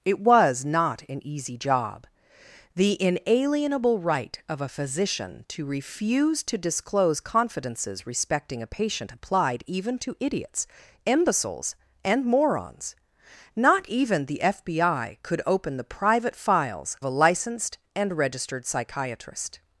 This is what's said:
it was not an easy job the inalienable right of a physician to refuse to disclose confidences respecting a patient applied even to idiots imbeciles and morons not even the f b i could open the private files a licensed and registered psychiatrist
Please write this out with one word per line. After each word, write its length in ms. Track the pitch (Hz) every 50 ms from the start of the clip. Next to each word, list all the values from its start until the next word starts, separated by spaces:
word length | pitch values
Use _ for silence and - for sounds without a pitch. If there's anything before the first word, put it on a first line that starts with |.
| _
it 160 | 190 196 -
was 460 | 196 233 240 233 185 143 127 123 131
not 380 | 147 151 165 165 151 117 - - -
an 120 | 135 139 -
easy 340 | 147 147 147 127 - 123
job 500 | 120 - 139 131 127 113 104 101 - - _ _ _ _ _ _ - - - - - - _ _
the 280 | 175 190 202 202 -
inalienable 1000 | 190 185 180 180 - - 226 254 269 285 294 294 294 294 285 269 233 240 233 196
right 420 | 165 170 156 139 113 - - - _
of 140 | - 156 139
a 80 | 143 135
physician 760 | - - 143 135 131 160 202 190 - - 98 90 67 - - -
to 160 | - - 147
refuse 800 | 139 139 139 135 - - - 208 214 240 269 294 311 320 294 -
to 140 | - -
disclose 640 | 208 170 170 160 - - - - 202 190 165 151 -
confidences 880 | _ - - 170 240 226 - 156 131 127 117 - - 104 98 92 -
respecting 540 | - 123 - - _ 156 147 _ - 135 117
a 60 | 113
patient 440 | - - - 220 214 - - 117 95
applied 520 | - - - - 196 190 170 165 - - -
even 320 | - 185 185 190 233 254 247
to 160 | - 262 - _
idiots 480 | 254 285 254 180 - - _ - - _ - - - - _ _ _
imbeciles 720 | - 247 311 359 233 202 - - 104 85 64 - - - _ _ _ _ _ _
and 220 | 190 208 269 262
morons 680 | 240 240 269 302 285 196 123 90 80 62 - - - - _ _ _ _ _ _ - - - - _ _
not 340 | 220 240 285 359 381 370 -
even 380 | - 247 269 226 202 151 139
the 140 | - 147 -
f 220 | - 185 202 - _
b 180 | 185 165 156
i 360 | 170 175 160 131 117 - - _ -
could 180 | - 170 - -
open 320 | - 185 185 - 160 135
the 60 | 127 120
private 520 | _ - - 196 208 226 240 226 247 -
files 600 | - - 226 196 170 143 123 101 78 69 - - _ 135
a 60 | 135
licensed 680 | 127 139 156 170 180 - - 240 233 226 - - - _ _ _ _
and 220 | 190 202 196 180
registered 500 | 151 143 135 131 127 - - 135 127 123
psychiatrist 920 | - - 135 117 - - 143 135 127 117 - - - - - - - - - _ _ _ _